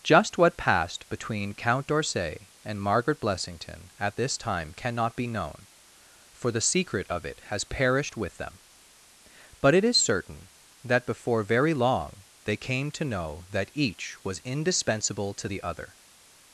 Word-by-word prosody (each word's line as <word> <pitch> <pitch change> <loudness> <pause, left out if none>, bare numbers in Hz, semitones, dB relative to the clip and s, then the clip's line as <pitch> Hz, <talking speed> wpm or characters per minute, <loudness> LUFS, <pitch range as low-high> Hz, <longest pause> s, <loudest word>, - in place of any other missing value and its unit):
Just 220 - +7
what 175 -1 +6
passed - - +1
between 100 -3 -5
Count 120 +5 +1
d'Orsay 150 -9 -1 0.2
and 105 -2 -7
Margaret 120 +9 +2
Blessington 90 -3 -5
at 100 +1 -2
this 120 +5 0
time 80 -2 -4
cannot 115 +1 -2
be 125 -1 -3
known, 110 -4 -7 0.7
for 75 +11 -2
the 115 -1 -2
secret 180 +6 +2
of - - -4
it - - -10
has - - -3
perished 135 +2 +1
with - - -6
them; - - -11 1.0
but 140 +4 +8
it 190 +4 +6
is 240 +1 +6
certain 85 - +2 0.3
that 125 0 +3
before 115 -1 -1
very 125 +10 +3
long 125 -5 0 0.2
they 105 0 0
came 130 +5 -2
to 160 +2 -5
know 90 - -6
that 95 -2 -2
each 140 - -2
was 95 -1 -6
indispensable 125 - 0
to - - -6
the 100 -4 -5
other. - - -9
115 Hz, 155 wpm, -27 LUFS, 100-140 Hz, 1.0 s, but